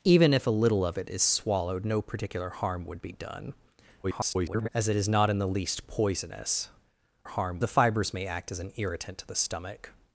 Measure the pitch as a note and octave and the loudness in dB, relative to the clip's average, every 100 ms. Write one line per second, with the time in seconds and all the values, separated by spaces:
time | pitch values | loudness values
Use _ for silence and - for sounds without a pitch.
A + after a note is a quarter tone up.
0 | F#3+ F3 D#3+ C3+ - G#2+ A2+ G#2 F2+ F#2+ | 8 8 8 6 2 4 4 4 0 -2
1 | - A2 - - A2 F#2+ F2 F#2 G#2+ G#2+ | -6 -2 0 0 0 0 0 -2 -2 -2
2 | - G#2 G2+ F2+ F2+ - G2 F2+ E2+ F2 | -2 -8 -6 -6 -8 -4 -4 -4 -8 -10
3 | - - - - A#2+ - _ _ _ _ | -12 -12 -12 -10 -12 -14 _ _ _ _
4 | F#2+ - - F#2 F2 A2 A2+ A#2+ G#2+ G#2 | -6 -4 -2 0 0 -2 -2 -2 0 2
5 | G2+ G#2+ G#2+ G2+ F#2+ F#2+ F2 - - - | 2 4 4 2 0 0 -2 -6 -6 0
6 | G#2 F2+ E2+ G2 - - - _ _ _ | 0 0 -6 -10 -4 -4 -6 _ _ _
7 | _ _ - - F#2 F2 A2+ - A#2+ A2 | _ _ -8 -4 -4 -2 0 4 4 2
8 | G2 F#2+ F#2+ F2 - F2 F#2+ - G2 E2+ | -2 -4 -6 -6 -6 -8 -8 -6 -6 -4
9 | - F#2 - - - F2 F2+ G#2 - - | -8 -12 -8 -4 -4 -4 -8 -14 -18 -20
10 | _ | _